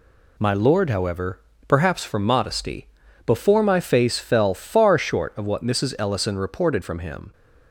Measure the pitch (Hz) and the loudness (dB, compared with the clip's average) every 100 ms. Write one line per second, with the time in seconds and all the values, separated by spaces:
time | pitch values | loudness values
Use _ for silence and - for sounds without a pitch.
0 | _ _ _ _ 104 101 117 180 175 98 | _ _ _ _ 0 2 4 2 2 -2
1 | 90 85 92 - _ _ - 139 190 - | -2 -4 -6 -8 _ _ 0 2 2 0
2 | - 107 101 123 104 - - 53 - _ | -4 -2 2 0 0 -6 -8 -12 -14 _
3 | _ _ - 117 - 214 208 185 - 127 | _ _ -2 0 4 2 2 0 2 2
4 | 120 - - 117 101 92 - 220 214 165 | 2 -2 0 2 2 -2 0 4 4 4
5 | - 101 80 - 104 104 117 123 135 - | 0 -4 -4 -6 -4 -4 -2 -2 -4 -4
6 | 104 98 113 98 95 - 170 113 - 87 | -4 -2 -2 -4 -6 -2 -2 -2 -6 -8
7 | 85 53 50 _ _ _ _ | -8 -12 -14 _ _ _ _